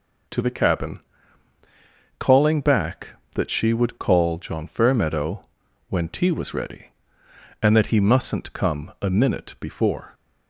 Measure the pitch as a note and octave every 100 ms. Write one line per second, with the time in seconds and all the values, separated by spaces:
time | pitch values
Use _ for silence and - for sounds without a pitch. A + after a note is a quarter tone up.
0 | _ _ _ - A#2+ B2 G2+ D#2+ D#2+ E2+
1 | _ _ _ _ _ _ _ _ _ _
2 | _ _ - C3 D3+ D#3 C#3+ B2 D#2+ -
3 | - - _ - - - A2+ A2+ A#2+ -
4 | - F2+ E2+ E2+ - D#2+ D#2 - A#2+ C3
5 | D#2+ D2+ D2+ G2 _ _ _ _ _ F#2
6 | E2 - F3+ B2+ - B1+ - - - _
7 | _ _ _ - - _ G#2+ A2 G#2+ A2
8 | G2 B2+ - G#2 - - F#2 D2 D2+ -
9 | G2 F#2 C3 E2+ - - D#2 - A2 D2
10 | - _ _ _